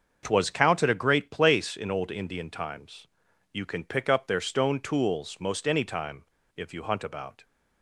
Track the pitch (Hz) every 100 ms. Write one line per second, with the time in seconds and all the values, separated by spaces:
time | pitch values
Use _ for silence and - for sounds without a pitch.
0 | _ _ - 104 90 - 147 175 139 104
1 | 127 143 - - 160 123 - - 98 98
2 | 90 85 90 90 82 - 80 71 73 -
3 | - _ _ _ _ 196 196 87 80 135
4 | 135 135 - 92 - 135 135 139 - 147
5 | 117 82 71 - 95 95 147 156 120 87
6 | 76 69 _ _ _ - 85 85 80 101
7 | - 76 67 - _ _ _ _